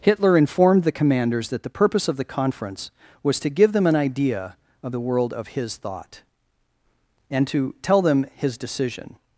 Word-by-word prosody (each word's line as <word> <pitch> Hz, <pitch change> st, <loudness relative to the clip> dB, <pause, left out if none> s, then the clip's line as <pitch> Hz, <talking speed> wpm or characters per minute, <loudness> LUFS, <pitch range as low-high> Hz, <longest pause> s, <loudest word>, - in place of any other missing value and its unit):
Hitler 200 Hz, -3 st, +4 dB
informed 180 Hz, +5 st, +5 dB
the 160 Hz, -, +2 dB
Commanders 120 Hz, -7 st, 0 dB
that 125 Hz, -3 st, -6 dB
the -, -, -8 dB
purpose 210 Hz, -1 st, +1 dB
of -, -, -2 dB
the 135 Hz, -, -4 dB
Conference 130 Hz, -9 st, -5 dB, 0.3 s
was 140 Hz, -2 st, +1 dB
to 150 Hz, -, -3 dB
give 210 Hz, +9 st, +5 dB
them 210 Hz, -3 st, +2 dB
an 160 Hz, -, +4 dB
idea 130 Hz, -10 st, -2 dB, 0.3 s
of 125 Hz, -2 st, -8 dB
the 125 Hz, -1 st, -5 dB
world 125 Hz, 0 st, -1 dB
of 115 Hz, -, -9 dB
his 120 Hz, -6 st, -6 dB
thought, -, -, -12 dB, 1.1 s
and 135 Hz, +1 st, 0 dB
to 135 Hz, -3 st, -2 dB
tell 195 Hz, +2 st, +4 dB
them 145 Hz, -6 st, +2 dB
his 135 Hz, -5 st, -4 dB
decision. 125 Hz, -1 st, -6 dB
135 Hz, 180 wpm, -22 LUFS, 125-165 Hz, 1.1 s, informed